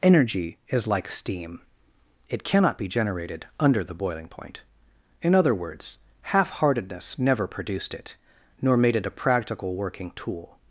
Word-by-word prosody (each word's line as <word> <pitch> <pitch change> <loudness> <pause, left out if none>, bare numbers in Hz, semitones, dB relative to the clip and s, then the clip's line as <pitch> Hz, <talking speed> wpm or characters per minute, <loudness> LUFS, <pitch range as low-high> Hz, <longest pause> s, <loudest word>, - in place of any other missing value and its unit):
Energy 120 - +5
is - - 0
like - - 0
steam 85 -2 -6 0.7
it - - -6
cannot 195 -2 +4
be 100 - -4
generated 90 -6 -3
under 135 -9 +4
the 90 - -11
boiling 80 -3 -5
point. - - -15 0.6
In 175 +2 +5
other 185 -9 +6
words, 90 -5 -5 0.2
half 195 -1 +3
heartedness 120 -12 +1
never 130 -5 +3
produced - - -5
it - - -12 0.5
nor 130 -1 +4
made 120 -1 +5
it 105 -3 0
a 100 - -3
practical 110 -7 0
working 95 -2 -6
tool. 85 - -9
105 Hz, 150 wpm, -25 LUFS, 90-130 Hz, 0.7 s, other